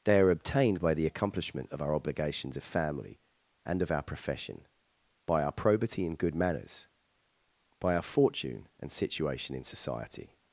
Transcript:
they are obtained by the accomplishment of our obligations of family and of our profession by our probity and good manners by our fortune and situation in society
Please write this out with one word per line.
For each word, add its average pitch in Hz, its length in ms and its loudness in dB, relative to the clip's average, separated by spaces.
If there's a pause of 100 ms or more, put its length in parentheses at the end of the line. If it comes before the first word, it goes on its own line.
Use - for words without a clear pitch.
they 101 160 8
are 95 120 8
obtained 104 480 2
by 82 160 4
the 78 100 0
accomplishment 85 640 -4
of 71 80 -10
our 73 140 0
obligations 73 640 -2
of 69 80 -8
family 71 560 -4 (460)
and 90 160 0
of 87 100 0
our 76 120 0
profession - 640 -6 (600)
by 80 180 4
our 71 80 0
probity 107 540 2
and 82 120 -4
good 82 180 0
manners 82 520 -2 (920)
by 90 160 2
our 87 60 0
fortune - 680 0 (100)
and - 140 -6
situation 69 640 -2
in 64 80 -8
society - 720 -6 (160)